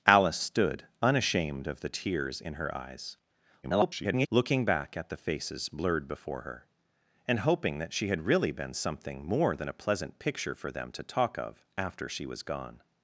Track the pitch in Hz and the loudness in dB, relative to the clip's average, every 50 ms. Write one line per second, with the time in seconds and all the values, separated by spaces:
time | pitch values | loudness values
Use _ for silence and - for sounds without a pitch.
0 | _ 104 101 101 98 85 78 - - - _ 117 101 76 67 - - _ _ _ | _ 10 10 10 10 6 2 -2 -6 -2 _ 4 4 4 2 -4 -10 _ _ _
1 | - 123 139 131 110 - - 92 82 73 71 67 67 78 73 - - 73 - - | 4 4 4 4 2 2 2 2 0 0 -4 -4 -4 -6 -6 -4 -6 -6 -6 -4
2 | - 101 90 78 67 67 64 - - 80 73 73 80 - - 67 64 65 64 60 | -2 0 0 0 -2 -2 -6 -8 -8 -10 -6 -6 -6 -6 -6 -6 -10 -10 -14 -12
3 | - - - _ _ _ _ _ _ _ _ _ - 67 85 101 104 - - - | -12 -14 -14 _ _ _ _ _ _ _ _ _ -4 0 2 2 2 2 0 -2
4 | - 101 92 127 135 - - 120 120 - 143 131 120 101 90 76 71 - - 87 | -2 0 2 2 0 4 2 2 4 4 2 2 4 2 2 0 -2 -6 -8 -8
5 | 82 _ - - - - 78 69 - - 78 64 - - - 73 85 90 85 78 | -8 _ -10 -6 -4 -4 -4 -2 -4 -8 -8 -8 -8 -8 -6 -2 0 0 0 0
6 | 71 67 78 - - 76 69 64 - 65 62 60 _ _ _ _ _ _ _ _ | -2 -4 -10 -8 -6 -8 -8 -8 -8 -10 -12 -14 _ _ _ _ _ _ _ _
7 | _ _ _ _ _ - 120 107 92 147 175 170 - 92 71 73 82 - - - | _ _ _ _ _ -2 0 2 4 2 2 2 2 -2 -2 -2 -6 -6 -4 -4
8 | 107 98 101 82 78 98 156 185 147 82 67 - 69 65 64 - - 90 76 - | 0 0 0 0 2 2 2 4 2 0 -2 -4 -6 -6 -6 -4 -4 -4 -4 -4
9 | - 71 69 67 71 80 101 139 170 120 80 69 78 71 - - - 104 104 - | -8 -10 -8 -8 -4 -2 0 2 2 2 0 -2 -4 -6 -6 -4 0 0 0 0
10 | - - - _ - 151 - - - - 65 - - 71 65 67 62 64 - - | -2 -8 -10 _ -6 -6 -4 -4 -6 -6 -6 -6 -8 -8 -6 -6 -8 -8 -10 -12
11 | 73 - - 127 123 117 - - 57 55 55 _ _ _ _ - 95 90 - - | -12 -4 0 0 0 0 0 -6 -8 -8 -10 _ _ _ _ -4 -4 -4 -4 -6
12 | - - - - 76 65 62 55 - - 76 69 64 60 58 58 _ _ _ _ | -8 -8 -6 -8 -8 -8 -8 -10 -6 -6 -6 -6 -6 -10 -14 -18 _ _ _ _